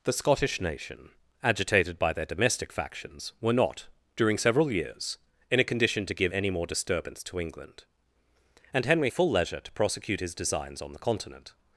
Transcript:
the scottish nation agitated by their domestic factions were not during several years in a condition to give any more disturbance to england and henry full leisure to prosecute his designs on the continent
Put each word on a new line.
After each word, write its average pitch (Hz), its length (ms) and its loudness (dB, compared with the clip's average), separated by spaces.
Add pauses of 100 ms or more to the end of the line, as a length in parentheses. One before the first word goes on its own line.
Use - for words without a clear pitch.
the 131 100 0
scottish - 460 2
nation 71 500 -6 (340)
agitated 98 560 2
by 82 120 2
their 80 140 -4
domestic - 480 -2
factions - 680 -8
were 113 140 0
not 113 320 0 (300)
during 107 240 2
several 131 320 4
years - 480 -4 (320)
in 123 80 6
a 127 100 4
condition 113 380 2
to 95 80 -4
give 92 180 2
any 98 200 0
more 85 160 0
disturbance - 580 -2
to 90 160 -4
england 76 420 -10 (920)
and 127 120 2
henry 143 260 2
full 180 180 2
leisure 85 300 2
to - 140 -14
prosecute 101 480 -2
his 87 140 -4
designs 73 460 -4
on 71 120 -10
the - 100 -14
continent 73 500 -4 (240)